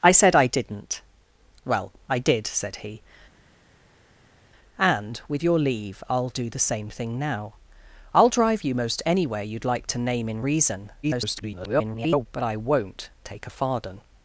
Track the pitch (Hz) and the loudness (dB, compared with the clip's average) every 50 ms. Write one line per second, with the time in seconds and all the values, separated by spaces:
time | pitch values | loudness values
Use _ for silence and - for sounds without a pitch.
0 | - 180 180 - 214 185 165 151 131 - - 135 - - 104 101 - _ - - | 6 8 8 8 8 8 6 6 4 4 0 -2 -4 -4 -10 -12 -8 _ -10 -10
1 | _ _ _ _ _ _ _ _ _ _ _ - _ 131 120 101 95 95 _ - | _ _ _ _ _ _ _ _ _ _ _ -14 _ -2 -2 -2 -2 -6 _ -20
2 | - - 135 123 127 160 131 110 104 - - - - 101 - - - 107 107 107 | -4 -2 -2 0 2 2 2 2 0 -4 -4 -4 -4 -4 -8 -10 -12 -12 -12 -14
3 | _ - - - - - _ _ _ _ _ _ _ _ _ _ _ _ _ _ | _ -20 -20 -20 -20 -20 _ _ _ _ _ _ _ _ _ _ _ _ _ _
4 | _ _ _ _ _ _ _ _ _ _ _ - _ _ _ - 196 185 147 104 | _ _ _ _ _ _ _ _ _ _ _ -20 _ _ _ 0 2 2 2 2
5 | 104 104 120 - - - 147 139 160 170 170 160 147 135 123 107 104 101 92 - | -2 -8 -10 -12 -8 -6 -4 0 2 2 4 4 4 2 0 -2 -4 -8 -10 -12
6 | - - 127 127 123 127 - - 120 117 - 139 - - 123 107 107 110 - - | -4 -2 -2 0 0 -2 -4 -4 -4 -4 -2 -2 0 0 0 -4 -6 -10 -8 -8
7 | 120 117 117 127 143 151 131 104 107 101 - - - _ - - - - - - | -6 -6 -4 -4 -4 -4 -4 -4 -6 -10 -14 -20 -20 _ -20 -20 -20 -20 -20 -20
8 | - - - 160 214 247 - 240 226 226 220 214 - 143 127 123 120 117 - - | -18 2 6 6 6 6 6 4 2 2 2 0 0 -2 -2 0 -2 -2 -4 -2
9 | - 160 175 196 180 127 107 104 104 107 110 113 - 127 123 - - - - 123 | 0 2 2 2 2 0 -2 -4 -6 -6 -8 -4 0 0 0 0 -2 -4 -4 -2
10 | 120 123 123 120 113 110 110 110 123 139 151 160 151 - 101 95 101 104 - - | -2 0 0 -2 -2 -4 -4 -2 -2 0 2 2 2 2 0 -4 -8 -16 -16 -4
11 | - 151 135 123 127 - - - 98 107 101 90 92 101 113 147 110 110 110 113 | -4 -2 -2 -2 -4 -6 -6 -6 -8 -10 -8 -8 -6 -2 0 0 0 -2 -6 -4
12 | 117 156 170 - 117 - - 127 123 117 107 107 110 123 151 135 104 92 - - | -2 0 0 0 -2 -4 -6 -4 -4 -2 -4 -4 -2 0 0 0 0 -4 -10 -14
13 | - - _ _ _ - - - - - - - 135 131 131 113 - 98 92 104 | -16 -16 _ _ _ -16 -14 -14 -14 -16 -6 -4 -2 -2 -2 -4 -6 -8 -14 -14
14 | _ _ _ _ | _ _ _ _